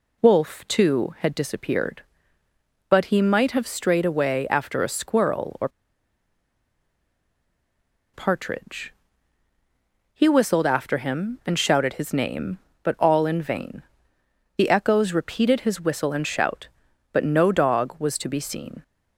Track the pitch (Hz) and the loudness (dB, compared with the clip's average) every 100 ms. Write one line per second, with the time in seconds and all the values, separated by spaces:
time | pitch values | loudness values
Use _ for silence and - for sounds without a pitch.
0 | _ _ 226 185 156 - - - 180 135 | _ _ 6 6 2 -10 -4 2 2 2
1 | - - 160 151 143 - - 131 - - | -2 -2 -4 -2 -6 -6 -4 -2 -2 -8
2 | _ _ _ _ _ _ _ _ _ 190 | _ _ _ _ _ _ _ _ _ 2
3 | 190 202 196 202 262 262 233 - - 175 | 4 0 2 2 2 -2 -4 -4 0 2
4 | 175 151 139 131 143 143 - 131 90 - | 0 0 0 -2 0 -2 -2 -4 -4 -6
5 | - 226 180 - - - 131 _ _ _ | -4 0 0 -2 -8 -6 -8 _ _ _
6 | _ _ _ _ _ _ _ _ _ _ | _ _ _ _ _ _ _ _ _ _
7 | _ _ _ _ _ _ _ _ _ _ | _ _ _ _ _ _ _ _ _ _
8 | _ - - 180 - - - - - _ | _ -6 -4 -4 -6 -10 -12 -16 -16 _
9 | _ _ _ _ _ _ _ _ _ _ | _ _ _ _ _ _ _ _ _ _
10 | _ _ 302 285 220 170 156 131 - 139 | _ _ 4 6 4 2 2 0 0 -4
11 | 139 139 208 247 - 170 - 143 135 - | -2 -4 -6 -6 -4 -2 2 2 2 -4
12 | 147 143 95 67 78 185 _ _ - - | -4 -2 -2 -4 -8 -10 _ _ -6 2
13 | 160 156 156 165 151 113 50 - - _ | 2 4 2 -2 -4 -6 -8 -14 -20 _
14 | _ _ _ _ _ - 196 196 - 214 | _ _ _ _ _ -2 2 2 2 2
15 | 208 170 - - 226 262 226 185 165 151 | 2 -2 -4 -2 0 2 0 -2 -4 -2
16 | 147 147 151 - 65 - - _ _ _ | -4 -2 -4 -2 -2 -4 -20 _ _ _
17 | _ - 151 151 180 180 139 117 127 - | _ -2 2 2 4 4 2 2 -2 -4
18 | 151 - 127 139 - - - - - _ | -6 -6 -6 -6 -8 -10 -12 -16 -20 _
19 | _ | _